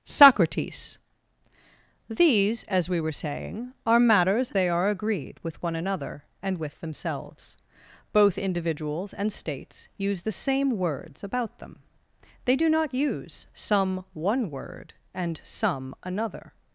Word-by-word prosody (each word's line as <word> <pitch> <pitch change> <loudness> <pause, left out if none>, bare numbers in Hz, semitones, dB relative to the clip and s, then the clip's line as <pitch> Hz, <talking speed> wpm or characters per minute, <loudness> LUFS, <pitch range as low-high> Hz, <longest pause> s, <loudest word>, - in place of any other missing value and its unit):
SOCRATES: 250 - +6 1.1
These, 225 -4 +4
as 185 -3 0
we 180 -2 +1
were 160 -1 -2
saying, 210 - -5
are 230 +1 +6
matters 220 +1 +4
they 185 -3 +2
are 175 +4 +2
agreed 205 -6 -3
with 165 -1 -7
one 170 -1 -2
another 165 -4 -4 0.2
and 190 -2 -2
with 155 -2 -7
themselves; 160 -2 -6 0.6
both 205 -3 +5
individuals 170 -1 -3
and 205 +2 -2
states 150 -8 -6
use 195 -3 -2
the 220 - -2
same 270 +1 +1
words 160 -3 -4
about 230 +3 -4
them; - - -15 0.6
they 255 +1 +3
do 325 +2 +3
not 315 -3 +2
use 280 +3 -2
some 190 -3 +1
one 200 +5 -1
word 135 - -11 0.2
and 170 -3 -3
some 130 -1 0
another. 200 +4 -5
195 Hz, 135 wpm, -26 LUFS, 165-225 Hz, 1.1 s, SOCRATES